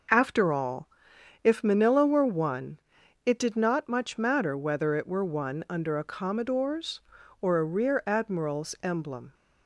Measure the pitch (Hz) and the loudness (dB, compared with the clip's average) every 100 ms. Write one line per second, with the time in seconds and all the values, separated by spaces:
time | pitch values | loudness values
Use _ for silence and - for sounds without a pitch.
0 | - 226 254 - 180 143 131 131 - _ | 4 4 4 2 2 0 -2 -6 -14 _
1 | _ - - _ 220 226 214 202 220 269 | _ -20 -20 _ 2 2 2 4 6 6
2 | 294 294 269 170 156 127 135 151 _ _ | 4 4 2 0 -2 -2 -8 -16 _ _
3 | _ _ - 240 240 220 220 269 - 240 | _ _ 0 2 0 2 2 0 -2 -4
4 | 240 - 226 285 175 139 147 147 156 151 | -4 -4 0 0 0 -2 -2 0 0 0
5 | - 185 190 151 135 147 - 175 160 151 | -2 -4 -2 -2 -4 -6 -6 -4 -2 -4
6 | 151 - 185 214 240 254 269 311 - - | -4 -6 -4 -2 -2 -2 -2 -4 -8 -12
7 | _ - - _ 190 170 160 185 254 277 | _ -20 -20 _ 0 2 0 0 0 0
8 | - 214 220 180 156 147 156 - 185 170 | 0 -2 0 -2 -2 -4 -6 -6 -4 -4
9 | 151 123 123 _ _ _ | -4 -10 -12 _ _ _